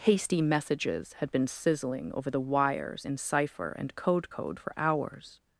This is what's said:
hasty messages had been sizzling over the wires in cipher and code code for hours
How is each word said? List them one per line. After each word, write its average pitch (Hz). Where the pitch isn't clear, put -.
hasty 185
messages 147
had -
been 131
sizzling 131
over 135
the 135
wires 139
in 139
cipher 143
and -
code 180
code -
for -
hours 151